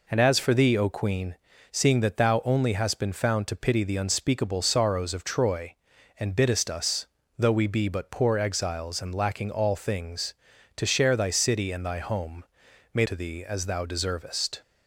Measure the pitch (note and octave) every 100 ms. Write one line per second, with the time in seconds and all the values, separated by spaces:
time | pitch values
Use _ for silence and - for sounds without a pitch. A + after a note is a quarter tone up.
0 | _ A2+ B2 C3+ - A#2+ C3+ A2 G#2 -
1 | G#2+ F#2+ F#2 F2 _ - _ - C#3 B2+
2 | A2 - A2+ A2+ B2 C3+ B2+ G2 A2 -
3 | G2+ F#2 A#2+ A2 G2+ - - A2+ G2 F#2+
4 | F#2+ - - B2+ G2+ F#2+ - B2 A2 F#2
5 | F2+ F2+ - - A#2+ F2 E2+ _ _ _
6 | _ _ G#2 F#2+ C3 A2 - E2 - -
7 | - _ _ - A#2 A2 G#2+ G#2+ G2+ F#2
8 | - - B2 G#2+ G#2 - F#2 E2+ E2 E2+
9 | F2+ F#2 G2+ - G#2 G#2 G#2+ G2 - G2
10 | E2+ F2 - - _ _ _ - - -
11 | C3 B2 G2 - - A2 F#2+ F2+ F2+ F2
12 | - G#2+ E2 E2+ - _ _ - _ A#2
13 | A2+ F2 E2+ E2 F#2 G2+ F#2 F2+ F2 F2
14 | F#2 F2 - - - - _ _